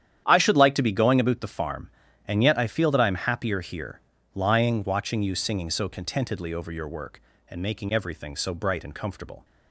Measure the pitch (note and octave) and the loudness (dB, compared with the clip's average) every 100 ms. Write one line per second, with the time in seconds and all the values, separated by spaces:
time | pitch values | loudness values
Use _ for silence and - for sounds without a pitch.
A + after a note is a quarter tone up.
0 | _ _ - F3 G3 D#3 C#3 C#3+ A#2+ G2 | _ _ 4 4 6 6 6 6 0 4
1 | A2+ C3 B2 A#2+ A2 - D#2 C#2 - _ | 6 6 4 0 -4 -6 -6 -6 -12 _
2 | _ _ - G#2 C3 C3 A#2 - D#3+ C#3 | _ _ -4 2 4 4 -2 0 2 4
3 | A2 F#2 - A#2+ A#2 G2 F2+ E2+ B1 - | 2 0 -4 -4 -2 -4 -6 -10 -10 -14
4 | _ _ _ F#2+ F#2+ A2+ A#2+ A2+ G2 F#2+ | _ _ _ -2 2 4 2 0 0 -2
5 | - A2+ G2+ F2+ - G2+ E2 - F#2+ - | -2 -4 -2 -2 -4 -4 -4 -4 -4 -6
6 | F2 C#3+ B2+ F#2 E2+ E2 E2+ E2 D2+ D#2 | -6 -4 -4 -4 -4 -6 -6 -8 -8 -8
7 | C#2+ - _ _ _ F#2 G2 G#2 G2+ A2 | -10 -16 _ _ _ -6 -6 -4 -2 -2
8 | F#2+ E2+ D2+ C#2+ - F2 G2 F2+ D2+ C#2+ | -4 -10 -10 -8 -6 -4 -2 -4 -6 -8
9 | G#2+ - - - _ _ _ | -8 -8 -14 -14 _ _ _